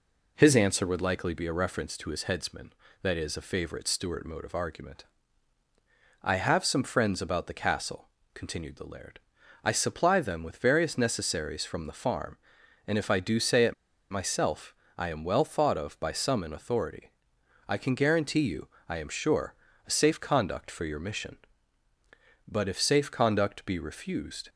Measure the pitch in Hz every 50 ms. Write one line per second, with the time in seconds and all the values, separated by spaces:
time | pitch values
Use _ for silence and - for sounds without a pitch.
0 | _ _ _ _ _ _ _ - 139 151 131 117 101 98 - - 98 87 90 85
1 | 90 92 92 - - 90 82 78 85 82 82 87 92 90 - - 73 76 - -
2 | - 80 76 - - - 95 85 - - - - - - _ _ _ - - _
3 | - 95 87 85 78 76 - - - - - 92 85 78 78 - - - - -
4 | - 87 82 - - 80 80 78 - - - 87 87 82 - - 65 71 - -
5 | - _ _ _ _ _ _ _ _ _ _ _ _ _ _ _ _ _ _ _
6 | _ _ _ _ - 95 95 92 95 123 156 185 - - - 147 120 - - 127
7 | 113 104 95 - 95 82 90 85 - - 82 - - 95 80 - - - - -
8 | - _ _ _ _ _ _ - - - - 90 80 71 73 - 73 73 76 -
9 | - - - - _ _ _ _ - - - - - 110 110 - - - - -
10 | - 175 190 196 147 98 85 80 82 80 - - - 120 139 165 175 151 - -
11 | 120 117 - - 98 - - 85 76 73 76 78 - - - 85 78 71 - -
12 | - 131 104 76 71 71 - _ _ _ _ _ - _ _ _ _ - 104 104
13 | - - 107 95 90 - 113 117 - - - 123 117 110 - _ _ _ _ _
14 | _ _ - 98 92 - - - 160 95 76 - - - _ _ _ _ _ -
15 | 85 87 78 78 78 87 101 131 156 - - - 151 139 98 82 73 - - _
16 | - 78 80 - - - 135 110 85 78 76 73 - - 120 113 90 73 - -
17 | - - _ _ _ _ _ _ _ _ _ _ _ - 101 104 - 135 127 -
18 | 139 147 160 170 151 - - 156 151 107 73 - - _ _ - _ - 85 82
19 | 76 78 - - - 156 143 82 - - - _ _ _ _ _ _ - - -
20 | - 156 156 - - - 147 135 104 76 69 - - - - - 85 78 76 76
21 | 80 - 73 - - - - _ - _ _ _ _ _ _ _ _ _ _ _
22 | _ _ - _ _ _ _ _ _ - - 107 101 95 90 - - - 143 147
23 | 143 - - - 120 113 104 101 101 101 - - - - 92 82 73 - - -
24 | - 185 185 117 73 78 - - - - _